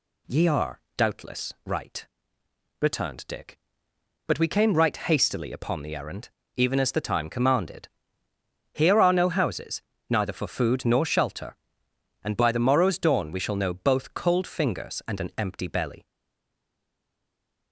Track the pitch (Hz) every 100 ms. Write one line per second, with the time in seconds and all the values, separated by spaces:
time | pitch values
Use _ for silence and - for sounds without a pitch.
0 | _ _ - 127 170 139 69 - _ -
1 | 110 - - - - - - 87 - -
2 | - _ _ _ _ _ _ _ 147 -
3 | 82 64 - 60 - _ _ _ _ _
4 | _ _ - 139 160 202 220 160 160 -
5 | - 151 - 85 71 64 - 85 73 76
6 | 73 92 - _ _ - 123 135 131 -
7 | - 87 78 120 127 127 80 - - _
8 | _ _ _ _ _ _ _ - 160 214
9 | 185 180 180 170 147 - - - _ _
10 | _ 113 98 - 101 - 117 127 120 120
11 | 160 - 120 - 60 - _ _ _ _
12 | _ _ 107 104 120 117 123 147 185 -
13 | 165 123 78 92 - 101 95 90 139 131
14 | - - 175 175 185 - 143 95 - -
15 | - 101 90 - 98 - 90 90 78 -
16 | _ _ _ _ _ _ _ _ _ _
17 | _ _ _ _ _ _ _